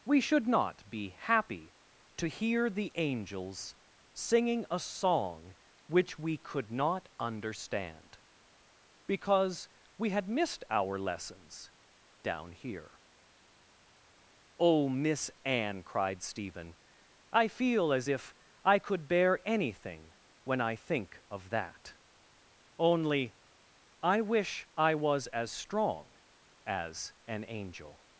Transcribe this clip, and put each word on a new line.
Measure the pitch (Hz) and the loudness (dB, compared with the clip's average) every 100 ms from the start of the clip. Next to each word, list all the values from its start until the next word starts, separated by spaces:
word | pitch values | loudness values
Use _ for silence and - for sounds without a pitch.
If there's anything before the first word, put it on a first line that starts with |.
We | - 285 | 4 4
should | - 302 226 | 6 2 4
not | 220 98 - - | 2 2 -6 -10
be | 110 98 | -8 -8
happy | - - 226 - 92 78 _ _ _ _ - | -8 2 2 2 -10 -10 _ _ _ _ -6
to | 165 | -6
hear | - 226 233 240 | -2 0 2 0
the | 190 208 | -2 -4
angels | - 156 123 95 98 92 95 - - _ _ _ | -2 -2 -2 -4 -6 -6 -8 -14 -16 _ _ _
singing | - - 233 240 233 - | -12 2 4 4 -2 -2
a | 175 | -6
song | - - 185 160 95 82 85 - - _ | -6 0 2 2 0 -8 -16 -20 -20 _
which | - 170 175 - | 0 0 0 -4
we | 160 156 | -4 -4
could | - 147 107 | -4 -4 -4
not | 120 147 185 - - | 0 0 0 -8 -6
understand, | 117 110 110 107 - 107 87 78 - - _ _ _ _ _ _ _ _ | -6 -4 -6 -8 -6 -6 -6 -12 -20 -20 _ _ _ _ _ _ _ _
because | - 196 - 196 190 175 - - - - | -4 -4 2 4 4 -2 -12 -20 -20 -4
we | 220 | -2
had | 196 190 | 0 -2
missed | 240 339 - - | 0 0 -4 -2
our | 107 95 98 | 0 0 -2
lessons | 95 87 - 92 90 - - _ _ _ _ _ | -4 -4 -10 -14 -18 -20 -20 _ _ _ _ _
down | 107 82 85 | -6 -6 -10
here.' | 90 127 92 78 - _ _ _ _ _ _ _ _ _ _ _ _ _ _ _ - | -10 -8 -8 -12 -20 _ _ _ _ _ _ _ _ _ _ _ _ _ _ _ 4
'Oh, | 170 156 139 | 6 6 4
Miss | 131 151 151 - - | 2 2 0 -4 -6
Anne,' | 135 127 107 98 | 0 0 0 -4
cried | - 110 95 95 | -4 0 0 -2
Stephen, | - - 98 87 85 82 - - _ _ _ | -8 -8 -8 -8 -14 -16 -20 -20 _ _ _
'I | 226 226 | 2 2
feel | - 254 233 165 | 0 2 2 4
as | 131 127 | 2 2
if | 135 - - - - | -2 -4 -20 -20 0
I | 185 202 | 4 4
could | - 185 143 | 2 -4 2
bear | 175 185 185 - | 4 4 2 0
anything | 220 143 101 98 82 80 - _ _ | 0 -2 -4 -12 -12 -16 -20 _ _
when | 127 131 | -2 0
I | 113 113 | 0 -2
think | - 151 95 - - | -2 -2 -2 -14 -12
of | 101 92 | -12 -4
that! | 113 90 - - - _ _ _ _ _ _ - - | -2 -2 -12 -20 -20 _ _ _ _ _ _ -20 2
Only | 165 170 156 143 123 - _ _ _ _ _ _ | 4 4 2 0 0 -8 _ _ _ _ _ _
I | 170 208 | 2 2
wish | 208 226 185 - - - | 4 2 0 -8 -8 2
I | 160 | 2
was | 156 151 143 - | 4 2 2 0
as | 117 117 | -4 -4
strong | - - 208 202 82 - - _ _ _ _ - | -6 -6 -2 0 -2 -10 -20 _ _ _ _ -6
as | 95 82 80 - - - | -4 -4 -8 -12 -14 -8
an | 110 107 | -8 -6
angel.' | 113 95 87 76 73 - | -8 -8 -12 -16 -20 -20